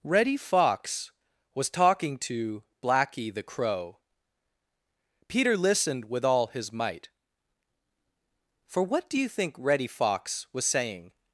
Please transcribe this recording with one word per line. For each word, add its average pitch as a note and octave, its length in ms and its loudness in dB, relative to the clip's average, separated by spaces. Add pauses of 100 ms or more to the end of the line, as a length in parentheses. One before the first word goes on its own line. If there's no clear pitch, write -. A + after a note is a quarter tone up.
Reddy A3+ 320 2
Fox - 760 0 (420)
was C3+ 160 -4
talking F3+ 480 2
to A2 460 -6 (180)
Blacky B2 500 0
the G2+ 120 -6
Crow. F#2+ 560 -4 (1300)
Peter B3 280 2
listened F3 500 2
with B2 200 -2
all B2+ 220 4
his G#2+ 240 -8
might, A2 400 -6 (1500)
for - 160 -4
what A3+ 300 -2
do - 60 -2
you E3 100 0
think F3+ 300 -4
Reddy C3+ 300 2
Fox - 680 -2
was C3 100 -4
saying? G2+ 480 -2 (220)